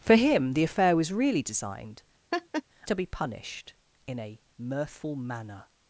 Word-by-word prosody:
For 225 - +9
him 225 - +5
the 155 - +5
affair 180 +1 +5
was 165 +3 +2
really 255 - +2
designed, 105 0 -5 0.9
to 215 - 0
be 185 -1 -2
punished - - -8 0.3
in 130 -2 -6
a 110 0 -11 0.2
mirthful 145 +4 -5
manner. 115 -6 -9
140 Hz, 145 wpm, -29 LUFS, 115-185 Hz, 0.9 s, For